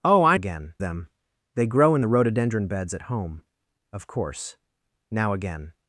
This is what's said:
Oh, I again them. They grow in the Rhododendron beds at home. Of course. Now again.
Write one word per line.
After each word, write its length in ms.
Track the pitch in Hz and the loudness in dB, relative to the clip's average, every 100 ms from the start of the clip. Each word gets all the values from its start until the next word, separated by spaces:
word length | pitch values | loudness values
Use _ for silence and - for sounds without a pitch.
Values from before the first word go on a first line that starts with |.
Oh, 200 | 170 202 | 6 6
I 140 | 160 | 6
again 400 | 180 95 80 76 - | 2 -2 -8 -12 -6
them. 320 | 95 85 85 _ _ _ _ 123 | -6 -4 -10 _ _ _ _ -2
They 100 | 117 | 0
grow 300 | 123 151 151 | 4 4 4
in 60 | |
the 80 | 113 | 2
Rhododendron 600 | 123 117 113 120 110 95 | 4 4 2 0 0 -2
beds 260 | 95 90 | -4 -6
at 100 | 90 | -8
home. 380 | - 113 85 80 _ _ _ _ _ | -6 -6 -6 -10 _ _ _ _ _
Of 140 | 101 - | -14 -8
course. 520 | 131 80 - - - _ _ _ _ _ | -6 -6 -8 -14 -16 _ _ _ _ _
Now 220 | 110 107 | -2 -2
again. 400 | 98 95 78 76 _ | -2 -4 -8 -12 _